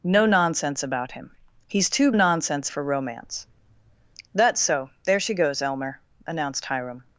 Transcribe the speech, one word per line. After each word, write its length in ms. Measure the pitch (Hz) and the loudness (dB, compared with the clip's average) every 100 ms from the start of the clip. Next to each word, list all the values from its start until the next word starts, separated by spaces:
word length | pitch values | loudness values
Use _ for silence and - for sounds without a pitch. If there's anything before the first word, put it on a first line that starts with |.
No 220 | 180 202 | 4 4
nonsense 560 | 220 190 170 165 147 139 | 6 4 4 0 -4 -4
about 300 | 135 131 127 | -4 -4 -6
him. 240 | 123 - - _ _ _ | -10 -18 -20 _ _ _
He's 200 | 202 190 | -2 0
too 240 | - 285 | 2 2
nonsense 560 | 220 180 170 - 143 | 4 4 2 0 -4
for 180 | 139 - | -4 -6
romance." 640 | 143 139 131 117 - - - _ _ _ _ _ _ - _ | -2 -2 -4 -10 -12 -14 -14 _ _ _ _ _ _ -20 _
"That's 260 | 190 247 - | 2 2 2
so. 300 | - 143 131 _ | 0 -2 -4 _
There 160 | - 196 | 0 0
she 160 | - | 0
goes, 260 | 190 151 139 | 0 0 0
Elmer," 400 | 139 135 135 - _ _ | -4 -2 -6 -8 _ _
announced 400 | - 165 143 - | -10 -4 -4 -6
Hiram. 380 | - 131 123 123 _ | -6 -6 -6 -12 _